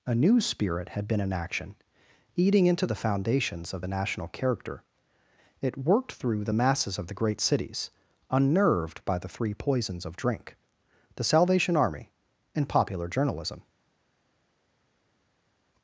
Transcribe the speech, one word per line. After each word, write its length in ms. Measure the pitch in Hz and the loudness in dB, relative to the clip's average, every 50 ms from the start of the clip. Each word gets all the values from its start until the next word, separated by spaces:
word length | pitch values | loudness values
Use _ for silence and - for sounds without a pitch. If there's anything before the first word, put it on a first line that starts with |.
| _ | _
A 80 | - 117 | 0 0
new 260 | 117 131 190 240 240 | 2 4 4 4 4
spirit 480 | 180 - - - 104 92 85 87 90 - | 2 0 -2 -2 -2 0 0 -2 -4 -4
had 180 | - 104 101 | -6 -6 -2
been 140 | 107 110 104 | 0 0 0
in 100 | 98 95 | 0 0
action, 440 | 95 87 85 87 - 98 - - - _ _ _ _ _ _ _ _ _ _ _ _ | -2 -2 -4 -4 -6 -8 -8 -10 -14 _ _ _ _ _ _ _ _ _ _ _ _
eating 300 | - 180 196 196 202 180 | 0 2 4 4 6 6
into 220 | 175 175 - 190 | 4 4 2 0
the 80 | - 107 | -2 -2
foundations 760 | - - 110 101 98 95 113 123 139 - - - 85 85 - | -2 0 0 0 0 0 0 0 0 0 -2 -6 -8 -8 -8
of 120 | - 87 | -8 -6
the 80 | 82 92 | -4 -4
national 400 | 98 95 98 - - - 85 82 | -2 -2 -2 -4 -4 -6 -8 -10
character; 560 | - - 131 127 120 - - - 71 - _ _ _ _ _ _ _ _ _ _ _ _ _ _ _ _ | -6 -2 -2 -2 -2 -2 -4 -10 -10 -10 _ _ _ _ _ _ _ _ _ _ _ _ _ _ _ _
it 160 | - 131 - | -4 -4 -4
worked 360 | 135 131 151 190 254 254 - | -2 2 4 4 4 2 -4
through 320 | - - - 123 110 107 104 | -12 -4 -2 0 0 0 0
the 80 | 107 | 0
masses 480 | 107 113 123 135 135 - - 101 90 - | 2 4 4 4 2 2 -2 -4 -4 -6
of 80 | 87 | -6
the 100 | 87 98 | -8 -2
great 240 | - 113 107 107 - | 0 0 0 0 0
cities, 480 | - - 151 117 80 - - - - - _ _ _ _ _ _ _ _ | 0 0 0 0 0 -6 -8 -10 -12 -12 _ _ _ _ _ _ _ _
unnerved 760 | 139 135 139 135 151 190 208 175 113 87 80 82 - - _ | 2 2 4 4 4 4 4 4 2 2 0 -4 -8 -8 _
by 100 | - 95 | -2 -2
the 120 | 90 - 92 | -2 -4 -8
three 260 | - - 120 107 104 | -6 -4 -4 -4 -4
poisons 500 | _ - 143 135 127 110 - 90 87 - | _ -2 -2 0 0 -2 -4 -6 -8 -8
of 140 | 82 87 | -10 -8
drink, 400 | - - 123 110 - - - - _ _ _ _ _ _ _ _ _ _ _ _ | -2 -2 -2 -2 -2 -8 -18 -20 _ _ _ _ _ _ _ _ _ _ _ _
the 80 | - | -6
Salvation 540 | 120 - - 156 180 180 185 185 - - 170 | -2 2 4 4 6 6 4 2 2 2 2
Army, 340 | 156 127 92 76 71 - _ _ _ _ _ _ _ _ _ _ | 2 2 2 0 -6 -12 _ _ _ _ _ _ _ _ _ _
and 100 | - 143 | -4 -4
popular 400 | - - 139 104 - 98 87 85 | 2 2 2 2 2 -2 -4 -4
journalism. 560 | 90 - 131 143 135 85 80 80 - - - - _ _ _ _ _ _ _ _ _ _ _ _ _ _ _ _ _ _ _ _ _ _ _ _ _ _ _ _ _ _ _ _ _ _ _ _ _ _ _ _ _ _ _ | -2 0 0 0 0 -2 -4 -6 -8 -10 -10 -16 _ _ _ _ _ _ _ _ _ _ _ _ _ _ _ _ _ _ _ _ _ _ _ _ _ _ _ _ _ _ _ _ _ _ _ _ _ _ _ _ _ _ _